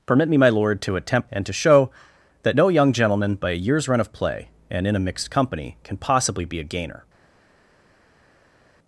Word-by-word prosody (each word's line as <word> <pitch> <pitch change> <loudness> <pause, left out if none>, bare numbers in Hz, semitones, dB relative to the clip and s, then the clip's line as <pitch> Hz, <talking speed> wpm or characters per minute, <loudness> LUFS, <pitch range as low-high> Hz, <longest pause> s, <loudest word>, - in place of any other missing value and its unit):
Permit 140 +6 +3
me, 155 - +3
my 130 -2 +7
lord, 105 -3 0
to 100 - -3
attempt 120 +7 -2
and 100 0 -5
to - - -7
show, 140 - +5 0.5
that 115 +1 0
no 155 +8 +5
young 140 -6 +4
gentleman 100 -3 +1
by 95 -2 -4
a 85 - -3
year's 135 - -1
run 125 -2 +1
of 110 - -5
play, - - -5 0.2
and 90 +2 -4
in 105 0 0
a - - -1
mixed 90 -1 -5
company, 125 - -3
can 100 - -10
possibly 130 -7 0
be 85 +1 -9
a 80 - -8
gainer. 85 +1 -9
105 Hz, 195 wpm, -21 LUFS, 95-135 Hz, 0.5 s, my